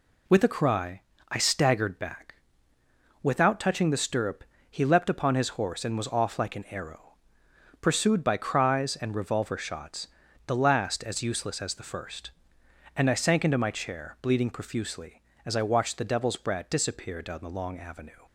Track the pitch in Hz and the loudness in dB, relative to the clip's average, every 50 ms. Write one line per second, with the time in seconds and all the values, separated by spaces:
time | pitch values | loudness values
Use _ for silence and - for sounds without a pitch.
0 | _ _ _ _ _ _ 185 196 - - - - 160 135 113 95 90 90 92 95 | _ _ _ _ _ _ 6 6 6 4 2 2 2 2 2 2 -2 -6 -10 -14
1 | _ _ _ _ _ _ - - - - - - 147 131 127 107 107 101 90 _ | _ _ _ _ _ _ -4 0 0 0 2 4 4 4 6 4 2 -2 -2 _
2 | - 82 - - - - _ _ _ _ _ _ _ _ _ _ _ _ _ _ | -8 -8 -8 -14 -18 -20 _ _ _ _ _ _ _ _ _ _ _ _ _ _
3 | _ _ _ _ - 143 127 - 170 190 214 - - 190 180 - 185 160 143 131 | _ _ _ _ 0 0 4 4 4 4 4 2 0 -2 0 2 2 2 2 0
4 | - - - 127 110 101 92 _ - _ _ _ _ _ - - 139 131 160 175 | -2 -2 0 0 0 -2 -4 _ -16 _ _ _ _ _ -2 0 4 4 4 4
5 | - - 185 - - 139 131 131 123 - - - 110 90 85 - - 117 113 110 | 4 2 -2 0 2 2 2 2 0 0 -2 -2 -4 -2 -4 -4 -4 -2 -2 -2
6 | 107 117 117 117 113 107 - - 113 101 - 107 101 - 101 98 87 78 80 - | -4 0 0 0 0 0 0 -4 -4 -4 -4 -12 -12 -8 -8 -8 -8 -10 -14 -18
7 | - - _ _ _ _ _ _ _ _ _ _ _ - - _ - 165 151 - | -20 -20 _ _ _ _ _ _ _ _ _ _ _ -20 -20 _ 0 2 2 4
8 | - 214 220 190 143 123 107 101 - - - 143 131 131 135 135 139 135 - - | 2 2 2 4 2 2 0 0 -2 0 2 4 4 4 4 2 0 -2 -4 -6
9 | 123 110 104 107 98 - 113 107 104 - 98 - - - - 78 73 76 - - | -6 -4 -4 -4 -2 0 0 0 0 -2 -4 -6 -6 -8 -8 -8 -10 -12 -12 -14
10 | - - _ _ _ _ _ - _ - 127 120 135 143 139 120 98 92 - - | -14 -14 _ _ _ _ _ -18 _ -4 0 2 4 4 4 4 2 -2 -4 -6
11 | - 110 98 - - - - - - 104 - - 98 92 - - 113 - - 90 | -6 -8 -6 -4 -4 -4 -4 -4 -6 -6 -6 -6 -6 -6 -8 -10 -10 -10 -10 -10
12 | - - - - - - - _ _ _ _ _ _ _ _ _ _ - _ - | -10 -10 -14 -14 -14 -18 -20 _ _ _ _ _ _ _ _ _ _ -10 _ 2
13 | 135 131 120 - - - 170 165 170 160 139 123 113 107 - - - - 92 80 | 2 2 2 2 2 2 2 4 4 2 2 2 0 -2 -2 -6 -8 -8 -10 -10
14 | 76 76 - _ - 127 127 120 123 117 - - 104 - - 117 107 - - - | -12 -14 -14 _ 0 2 2 2 2 -2 -4 -8 -12 -6 -4 -4 -4 -4 -8 -12
15 | 82 80 - _ _ _ _ _ _ 120 110 113 107 104 117 117 113 - - - | -14 -16 -20 _ _ _ _ _ _ -4 0 0 2 4 4 4 2 2 -4 -6
16 | 120 98 123 120 123 120 - - _ 113 98 87 85 _ - 147 - - - - | -2 0 0 0 2 0 -2 -2 _ -4 -4 -4 -2 _ -2 0 0 -2 -4 -6
17 | - - 87 82 80 - 85 82 85 85 87 95 90 90 92 85 87 85 80 - | -10 -8 -8 -8 -8 -8 -10 -8 -8 -8 -6 -6 -6 -6 -8 -10 -12 -14 -14 -16
18 | 80 76 - - - _ | -16 -18 -20 -20 -20 _